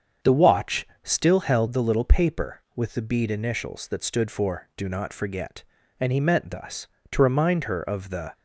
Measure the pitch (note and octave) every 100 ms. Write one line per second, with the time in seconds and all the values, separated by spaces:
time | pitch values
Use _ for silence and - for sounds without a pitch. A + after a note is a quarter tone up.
0 | _ _ C#3 C3 E3 F#2+ - - - _
1 | - - D#3+ F#3+ - A#2+ A2+ B2+ A2+ A2
2 | B2 - E3+ - C2+ - _ - A#2 -
3 | A2+ A#2+ A2 G#2+ A#2 A2+ - - - F#2+
4 | - A#2+ A2 - G2 F2 _ - G2 F#2
5 | G2+ - G2+ F#2 - - - _ _ _
6 | B2+ C3+ D3 F3 - - - - - _
7 | - - C3 C3+ E3 F3 B2+ F2+ - G2+
8 | F#2+ F2+ D#2 -